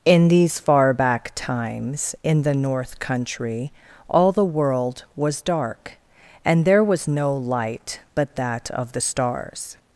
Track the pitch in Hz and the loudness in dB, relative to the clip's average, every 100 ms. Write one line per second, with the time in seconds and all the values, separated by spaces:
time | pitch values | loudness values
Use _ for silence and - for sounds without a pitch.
0 | - 175 170 175 170 - - 143 135 127 | 6 6 6 6 4 0 2 4 4 2
1 | 127 120 - - - 123 113 117 117 143 | 0 0 -4 -12 -6 -4 -4 -6 -8 -6
2 | - - 156 156 147 139 135 131 123 - | -8 -6 0 0 2 0 -2 -4 -8 -10
3 | - 127 123 - 120 113 131 - - - | -6 -4 -4 -6 -6 -6 -8 -12 -20 -20
4 | - 165 185 190 190 156 143 127 123 127 | 0 2 4 2 0 0 0 0 -2 -6
5 | - - 147 143 - 165 117 - - - | -16 -4 -4 -2 -4 -2 -4 -8 -18 -20
6 | _ _ _ - - 165 165 202 214 180 | _ _ _ -6 0 2 4 4 4 0
7 | - 147 143 139 123 123 110 113 - - | 0 -2 -2 -2 -2 -2 -4 -8 -12 -16
8 | _ - 143 - 123 117 - - 123 127 | _ -4 -4 -4 -4 -6 -6 -8 -6 -4
9 | - - 123 131 50 - - - _ | -4 -2 -2 -4 -10 -14 -16 -18 _